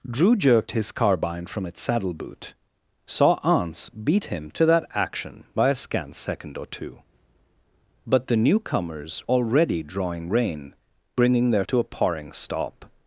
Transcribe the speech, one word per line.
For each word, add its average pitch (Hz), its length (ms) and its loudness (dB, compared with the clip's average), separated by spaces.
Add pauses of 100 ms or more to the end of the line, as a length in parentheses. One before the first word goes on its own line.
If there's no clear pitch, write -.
Drew 156 260 4
jerked 131 360 4
his 110 200 -2
carbine 87 540 0
from 95 200 -6
its 87 160 -10
saddle 101 320 -2
boot, 67 400 -12 (520)
saw - 380 2
Anse 110 460 0
beat 143 360 0
him 78 260 -6
to - 140 2
that 165 200 4 (100)
action - 480 -6 (100)
by 120 160 2
a 139 80 2
scant 73 400 -4
second 80 400 -6
or 71 100 -8
two. - 340 -12 (1040)
But 127 220 2
the 120 80 4
newcomers 110 920 0
already 123 560 2
drawing 87 460 -4
rein, 82 440 -2 (420)
bringing 123 340 4
their 104 180 2
to 123 120 2
a 117 40 0
pawing 80 500 -4
stop. - 520 -6 (220)